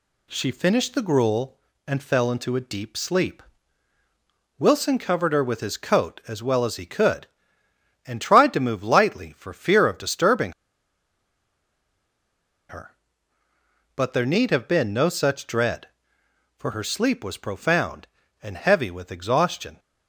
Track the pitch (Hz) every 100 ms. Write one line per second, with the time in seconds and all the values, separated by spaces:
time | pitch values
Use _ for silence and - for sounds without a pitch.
0 | _ _ _ - 139 - 175 233 - -
1 | 196 139 113 107 131 _ _ _ - 135
2 | - 131 120 120 - 127 127 101 104 -
3 | - 185 120 - - _ _ _ _ _
4 | _ _ _ _ _ _ 165 285 - 262
5 | - 175 170 147 127 113 107 - - 185
6 | 85 - - 107 123 131 120 95 87 -
7 | 208 76 - _ _ _ _ _ _ _
8 | - 117 - 214 285 165 127 107 104 160
9 | 214 90 82 - 95 90 - 208 139 92
10 | 95 - 175 226 107 - _ _ _ _
11 | _ _ _ _ _ _ _ _ _ _
12 | _ _ _ _ _ _ _ - - _
13 | _ _ _ _ _ _ _ _ _ -
14 | 127 135 123 185 247 143 - 170 110 104
15 | 165 - 139 139 - 117 117 78 - _
16 | _ _ _ _ _ _ 131 110 101 -
17 | 254 240 101 - - 98 - 170 98 76
18 | - _ _ _ 107 92 - 196 110 87
19 | 90 90 90 135 175 - - 78 _ _